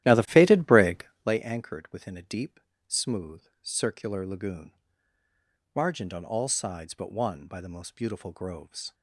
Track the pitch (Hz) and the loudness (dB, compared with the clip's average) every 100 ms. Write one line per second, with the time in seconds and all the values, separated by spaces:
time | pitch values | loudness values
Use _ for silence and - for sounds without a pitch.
0 | 127 113 - 165 175 202 160 113 90 87 | 8 6 8 6 8 6 8 8 8 0
1 | - _ - 110 113 117 - 78 - 101 | -14 _ -2 -2 -4 -8 -8 -14 -14 -16
2 | - 90 87 107 139 _ _ _ _ - | -14 -16 -10 -8 -8 _ _ _ _ -6
3 | - 107 80 80 _ _ - - 117 - | -4 -6 -8 -16 _ _ -10 -4 -4 -4
4 | 110 101 95 98 101 87 76 _ _ _ | -8 -6 -6 -8 -8 -10 -16 _ _ _
5 | _ _ _ _ _ _ _ 143 170 156 | _ _ _ _ _ _ _ -4 -4 -4
6 | 95 87 87 110 127 - 98 87 80 - | -10 -10 -6 -4 -2 -4 -4 -10 -14 -12
7 | 90 101 120 76 80 92 90 87 87 - | -10 -4 -4 -4 -14 -12 -12 -12 -14 -8
8 | 113 104 95 - 92 82 71 - - _ | -6 -6 -12 -10 -10 -10 -14 -16 -16 _